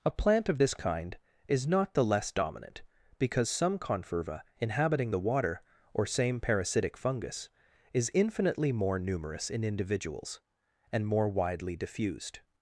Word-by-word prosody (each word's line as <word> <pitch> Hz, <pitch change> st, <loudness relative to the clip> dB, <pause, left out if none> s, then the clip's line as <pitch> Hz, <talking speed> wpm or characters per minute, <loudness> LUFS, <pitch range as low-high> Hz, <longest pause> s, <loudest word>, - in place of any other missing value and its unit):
A -, -, +3 dB
plant 215 Hz, 0 st, +4 dB
of 145 Hz, -, +2 dB
this 140 Hz, -1 st, +5 dB
kind 85 Hz, +3 st, -4 dB, 0.3 s
is 140 Hz, -1 st, +2 dB
not 195 Hz, +3 st, +3 dB
the 135 Hz, -, +6 dB
less 105 Hz, -1 st, +2 dB
dominant -, -, -4 dB, 0.4 s
because 125 Hz, -2 st, +2 dB
some 185 Hz, +3 st, +2 dB
conferva 85 Hz, -, -4 dB, 0.2 s
inhabiting 130 Hz, +2 st, +1 dB
the 95 Hz, -, +1 dB
water 110 Hz, -4 st, 0 dB, 0.3 s
or 105 Hz, -, +2 dB
same 125 Hz, +1 st, +1 dB
parasitic 105 Hz, -6 st, +1 dB
fungus 125 Hz, -1 st, -4 dB, 0.4 s
is 120 Hz, -2 st, +2 dB
infinitely 190 Hz, -8 st, +3 dB
more 95 Hz, -5 st, 0 dB
numerous 90 Hz, -5 st, -4 dB
in 115 Hz, -1 st, -3 dB
individuals, 105 Hz, -1 st, -3 dB, 0.5 s
and 105 Hz, -2 st, 0 dB
more 105 Hz, 0 st, +3 dB
widely 90 Hz, -2 st, -1 dB
diffused. -, -, -5 dB
115 Hz, 145 wpm, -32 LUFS, 95-140 Hz, 0.5 s, the